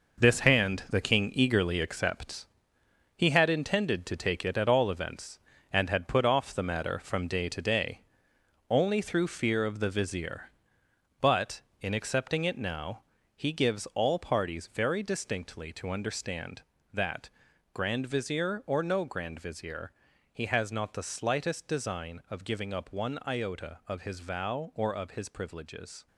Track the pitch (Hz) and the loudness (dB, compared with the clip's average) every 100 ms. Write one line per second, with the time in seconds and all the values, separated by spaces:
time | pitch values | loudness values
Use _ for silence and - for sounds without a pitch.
0 | _ - 120 - 131 127 98 95 - 98 | _ 6 8 8 6 6 4 -2 0 0
1 | - 110 101 - 127 110 87 87 80 - | 4 4 4 4 6 6 4 2 0 0
2 | 90 87 - - - _ _ _ _ _ | -2 -2 -10 -12 -14 _ _ _ _ _
3 | _ - 170 160 160 160 143 202 196 95 | _ 2 6 6 6 4 2 0 2 -2
4 | - 92 95 87 92 98 107 127 113 87 | -2 -2 0 0 0 2 4 4 4 0
5 | 85 82 - - _ - _ 98 92 95 | -6 -8 -16 -18 _ -20 _ 2 4 0
6 | 87 131 123 135 - - 90 85 85 92 | 4 4 6 4 2 -4 -2 -2 -2 -4
7 | - 95 87 92 87 - 92 110 - - | -2 -2 0 -2 -2 -2 0 0 0 -8
8 | _ _ _ _ _ _ _ 123 190 208 | _ _ _ _ _ _ _ 2 4 0
9 | - 170 175 - 117 113 110 104 104 101 | 0 0 0 0 0 2 0 0 0 2
10 | 92 92 80 - - _ _ _ _ _ | 0 -2 -6 -8 -14 _ _ _ _ _
11 | _ _ 139 113 104 - _ _ 98 107 | _ _ 4 4 0 -8 _ _ -2 -2
12 | - 131 - 160 170 - 98 78 78 - | 0 -2 0 -2 -2 -2 -4 -4 -6 -10
13 | _ _ _ _ 143 160 127 104 - 101 | _ _ _ _ -4 2 2 2 -4 0
14 | 117 175 - 117 90 82 - - 117 185 | 2 0 2 0 2 -4 -6 -2 0 0
15 | 202 190 - 92 87 - 80 - 92 95 | -2 -4 -2 -6 -6 -10 -10 -8 -4 -4
16 | 107 - - 87 90 90 _ _ _ 101 | -4 -6 -6 -6 -8 -12 _ _ _ -2
17 | 92 - - _ _ _ _ - 95 120 | -2 -4 -14 _ _ _ _ -4 -2 0
18 | 127 139 - 151 175 208 - 139 170 190 | -2 -4 -2 -2 -2 -4 -2 -2 0 -2
19 | 160 92 85 82 85 78 82 78 82 _ | -2 -6 -6 -8 -8 -8 -8 -10 -10 _
20 | _ _ _ - 113 120 104 110 107 - | _ _ _ -6 0 0 0 -4 -4 -6
21 | - - 113 139 170 160 - 151 113 90 | -8 -4 0 0 -2 -6 -4 -4 -2 -6
22 | 82 85 _ 92 98 107 101 95 - 98 | -6 -12 _ -10 -6 -4 -2 -4 -4 -4
23 | 117 143 - 123 107 90 80 85 - 95 | -4 -4 -6 -4 -4 -6 -10 -12 -8 -6
24 | 104 90 87 90 98 131 160 - 110 98 | -6 -10 -8 -4 -4 -4 -6 -2 -2 -2
25 | 92 - 95 - 90 82 76 - - - | -6 -8 -10 -8 -8 -8 -12 -14 -14 -18
26 | - | -20